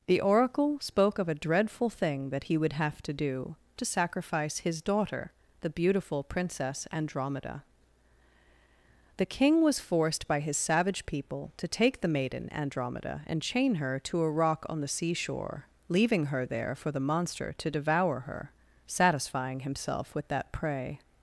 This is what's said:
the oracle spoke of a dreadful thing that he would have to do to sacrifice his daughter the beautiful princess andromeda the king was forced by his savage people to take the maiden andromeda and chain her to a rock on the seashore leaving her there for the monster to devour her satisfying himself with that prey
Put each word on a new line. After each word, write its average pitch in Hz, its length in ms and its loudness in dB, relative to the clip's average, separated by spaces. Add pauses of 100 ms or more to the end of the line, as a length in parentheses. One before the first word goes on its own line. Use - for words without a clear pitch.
the 185 140 6
oracle 254 600 4
spoke 202 380 2
of 175 100 0
a 156 60 0
dreadful 202 540 2
thing 139 400 -2
that 135 160 -4
he 160 120 2
would 156 160 2
have 151 300 -2
to 151 100 -4
do 143 420 -4 (220)
to 247 80 -4
sacrifice 170 720 -2
his 165 240 -2
daughter 196 480 0 (300)
the 170 80 -2
beautiful 170 520 0
princess 151 720 -4
andromeda 139 720 -4 (1500)
the 185 80 2
king 311 380 4
was 294 160 4
forced 160 480 2
by 147 120 2
his 147 160 -4
savage 180 520 0
people 143 480 -6
to - 100 -6
take - 360 2
the 185 60 2
maiden 131 440 -2
andromeda 135 760 -4
and 160 140 -2
chain 247 360 0
her 135 240 -2
to - 200 -2
a 160 100 2
rock 156 380 0
on 160 140 -4
the 143 60 -4
seashore - 800 -4 (200)
leaving 190 380 4
her 135 180 0
there 117 300 -2
for 147 180 -4
the 139 80 -2
monster 156 560 -2
to - 140 -4
devour 151 500 2
her - 320 -10 (340)
satisfying 131 720 2
himself - 540 -4
with 151 140 -4
that - 240 -4
prey 139 480 -4 (220)